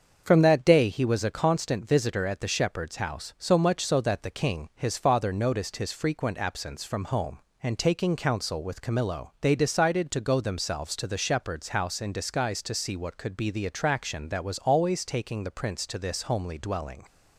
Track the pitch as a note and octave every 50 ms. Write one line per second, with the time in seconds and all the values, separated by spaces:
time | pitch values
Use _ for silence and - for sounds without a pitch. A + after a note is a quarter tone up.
0 | _ _ _ _ _ - F3 D#3+ D#3+ D#3+ D#3 C3+ - - E3 D3 B2 G#2 - -
1 | C3 A2+ A#2 G#2 G2+ G#2 - - - D#3+ E3 D#3 - - C3+ G2+ A2+ - D3 C#3
2 | A#2 A#2 - G2+ F#2 F#2+ G2 - - G2 - - A#2+ G#2 _ - E2 E2 - -
3 | G#2 D#2+ D2+ - - - - _ - - F#3 E3+ E3+ F3 F3+ - - - D3+ C3+
4 | A#2 A#2 G2+ - - F#2+ _ - - C3+ F2+ D#2+ D2+ - _ _ - A#2 - -
5 | - C#3+ B2 A#2+ G#2 G2+ F#2 G2 A2+ B2+ B2+ G#2 F#2 - - - A2 - - -
6 | - D#3 D#3 - - A#2 F#2 - G#2 F#2 - - - D#2+ C#2+ - - - - G2+
7 | F#2 - C3 A2+ E2+ D2 - - _ _ _ _ - B2 A2+ - - E3+ F3 -
8 | F#3+ F3+ E3+ - - D3 A#2+ G2+ - - F#2 D#2+ D#2 F#2 F2+ - - - A#2 B2
9 | B2 G2 E2+ D2 B1+ - _ _ - C#3 C#3+ B2+ D3+ C3+ - - E3 E3 E3+ F#3
10 | F3 D3+ - C3+ G#2+ C3+ C3 C3 A#2+ G#2+ F#2+ F2 - - F2 D2+ D#2 - - -
11 | - F#2+ G#2 F#2 - - C#3+ B2 _ - E2+ D#2 - - - G#2+ F2+ F2+ - -
12 | A2 G2+ F#2+ G2 - - - C#3 B2+ A2+ G2+ - - - A#2 - - - G2 F2
13 | F2+ E2+ - - - A2 F#2+ - A2 G#2+ F#2+ G#2+ G2+ F#2 - - - D3+ C#3+ C3
14 | - - - D#2 D2+ D#2+ G2 F#2 E2+ G2 F#2+ - - C3 C#3 D#3 F3 F3+ F#3 -
15 | - - - B2 A2 - A#2+ G#2+ G2 F#2 _ - - A2 F2+ - - - - F#2
16 | F#2 F#2 F2 - - - B2+ G#2 F2+ F2+ E2 D2+ - G2 G2 F2 D2+ C2+ B1+ -
17 | - - _ _ _ _ _